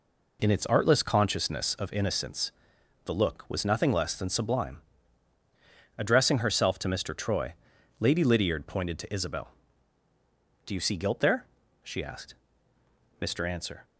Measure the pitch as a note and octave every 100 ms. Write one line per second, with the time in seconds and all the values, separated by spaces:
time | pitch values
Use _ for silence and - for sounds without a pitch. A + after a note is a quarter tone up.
0 | _ _ _ _ G#2+ G2+ - C3 - D3
1 | - G#2+ G2+ - - B1+ - - G2 G#2
2 | G2 - B1 - - _ _ _ _ _
3 | - F2 G2+ - - - G2+ A2 D3 F#2
4 | D#2 - F#2 - A2 B2+ C#2 C2 _ _
5 | _ _ _ _ _ _ _ - _ -
6 | G#2+ A#2+ - C3+ A2 - G2 - F#2 F#2
7 | - D#2 - F#2+ B1+ - _ _ _ _
8 | A2+ D#3+ C#3+ A2+ F#2 D#2+ C#2+ G2 F2 E2
9 | - G2+ F2+ C#2 G#1 _ _ _ _ _
10 | _ _ _ _ _ _ - F#2+ - F#2+
11 | G2 A#2+ D3+ B3 - _ _ _ - F#2+
12 | C#2+ - - - _ _ _ _ _ _
13 | _ _ G2 - F2 F2 - D#2 -